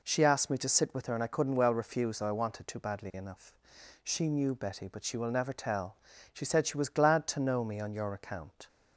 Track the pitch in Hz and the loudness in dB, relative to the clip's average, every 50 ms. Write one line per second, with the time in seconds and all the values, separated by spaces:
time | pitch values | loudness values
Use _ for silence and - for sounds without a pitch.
0 | _ - - - 156 147 143 135 - - 139 127 - 127 - - 156 - - 131 | _ -2 2 4 6 6 6 4 2 0 0 0 0 2 2 2 2 2 -2 -8
1 | - - 117 113 117 113 - - 147 131 135 127 123 120 117 113 110 - - 127 | -4 -2 -2 -2 -2 -2 0 0 0 2 4 6 6 6 6 2 -2 -2 -2 0
2 | 120 113 107 - 107 107 104 107 117 110 - - 101 - - - - 107 104 101 | 0 0 0 -2 -2 -2 0 0 -2 -2 -4 -8 -14 -12 -12 -8 -6 -6 -6 -6
3 | 104 98 92 92 95 98 92 - - - _ _ _ - - - - - - _ | -8 -10 -10 -8 -10 -10 -12 -14 -18 -20 _ _ _ -20 -20 -20 -20 -20 -20 _
4 | _ - - - 165 156 151 143 139 135 131 - - 98 95 - - 95 - 104 | _ -6 -2 0 0 0 2 2 2 0 0 -2 -4 -6 -6 -8 -12 -10 -10 -8
5 | - - - 117 117 117 120 127 127 131 - - - 120 107 101 92 92 - _ | -8 -6 -4 -2 -2 0 0 0 0 -2 -6 -6 -2 -2 -2 -2 -2 -6 -10 _
6 | _ - - - - - _ - 143 - - 160 156 - - 143 143 135 _ - | _ -20 -20 -20 -20 -20 _ -10 -4 2 2 2 2 2 -2 -2 -4 0 _ 4
7 | 147 151 160 160 156 - - 151 135 131 127 123 117 110 104 104 107 104 104 107 | 6 6 6 4 2 -2 -2 0 0 0 0 0 -2 -2 -4 -6 -6 -6 -4 -4
8 | 107 101 101 - - - 104 90 76 - _ _ - _ _ _ _ _ _ | -4 -4 -6 -8 -10 -10 -10 -10 -10 -12 _ _ -20 _ _ _ _ _ _